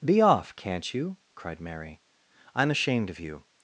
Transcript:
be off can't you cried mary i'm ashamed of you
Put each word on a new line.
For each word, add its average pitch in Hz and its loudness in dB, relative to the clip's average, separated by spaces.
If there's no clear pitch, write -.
be 175 4
off 170 4
can't 90 -6
you 170 -6
cried 82 -10
mary 80 -12
i'm 139 2
ashamed 123 0
of 87 -12
you 76 -10